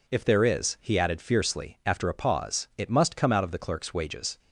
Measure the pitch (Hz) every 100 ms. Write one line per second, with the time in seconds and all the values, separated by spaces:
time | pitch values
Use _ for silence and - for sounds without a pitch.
0 | _ 123 - 104 117 90 - - - 101
1 | 87 82 - 117 - - - - - 90
2 | 92 80 135 78 52 - - - 98 127
3 | 165 - 135 107 92 87 - 82 - 87
4 | 78 - - - _